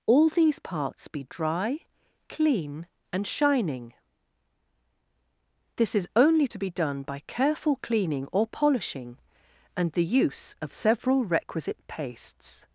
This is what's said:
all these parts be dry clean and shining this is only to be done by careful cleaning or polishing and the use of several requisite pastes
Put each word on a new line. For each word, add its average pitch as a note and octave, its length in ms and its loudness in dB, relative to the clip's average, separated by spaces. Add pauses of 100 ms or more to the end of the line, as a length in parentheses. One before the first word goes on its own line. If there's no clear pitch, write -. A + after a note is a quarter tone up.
all D4 240 6
these D#4+ 300 2
parts - 480 -6
be C#3 160 -8
dry F3 560 -2 (480)
clean E3+ 600 0 (240)
and G3 140 -2
shining F3 680 0 (1800)
this A3 200 0
is F3+ 180 0
only D4+ 340 6
to A3+ 120 -8
be F#3+ 140 -4
done C#3+ 320 -2
by C#3 240 -8
careful D4 480 0
cleaning D#3+ 560 -2
or A3 160 0
polishing C#3+ 720 -2 (580)
and F3 160 0
the F3 120 2
use F#3+ 580 0
of D3+ 100 -8
several B3 540 2
requisite - 600 -4
pastes - 760 -10 (120)